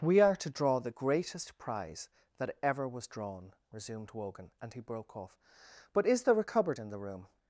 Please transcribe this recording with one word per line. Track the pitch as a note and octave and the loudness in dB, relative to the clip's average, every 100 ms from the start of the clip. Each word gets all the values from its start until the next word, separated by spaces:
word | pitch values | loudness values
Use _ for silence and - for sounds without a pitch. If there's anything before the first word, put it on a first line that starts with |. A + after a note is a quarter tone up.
"We | D#3+ G3 | 6 8
are | G3+ F#3+ | 8 4
to | D#3 | -6
draw | C3+ C#3+ B2+ | 0 2 2
the | A#2+ | -2
greatest | - C3+ D#3 F3+ F3 - - | -2 2 2 0 -10 -12 -10
prize | - G#2+ E2+ D2+ - _ _ _ | -6 -6 -6 -10 -14 _ _ _
that | B2+ - | -6 0
ever | C#3+ C3+ C3 | 0 0 -4
was | B2 - | -6 -10
drawn," | A2+ G2+ F#2+ F#2 _ _ | -8 -8 -8 -16 _ _
resumed | A2 G#2 A2 G#2+ | -14 -10 -10 -10
Wogan, | A2+ G2 F2+ F2+ _ | -8 -8 -10 -18 _
and | A#2 | -12
he | B2 | -12
broke | A2+ A2+ G#2+ A2 | -8 -10 -8 -12
off. | F#2 _ _ - - - - | -12 _ _ -20 -20 -20 0
"But | G3+ | 2
is | G3+ B3 | 4 4
there | - A3 | 4 4
a | |
cupboard | G#3+ A#3 F3 B2+ | 4 2 2 -2
in | G#2+ | -6
the | G2+ | -8
room? | G2+ F#2+ F#2+ _ | -8 -10 -14 _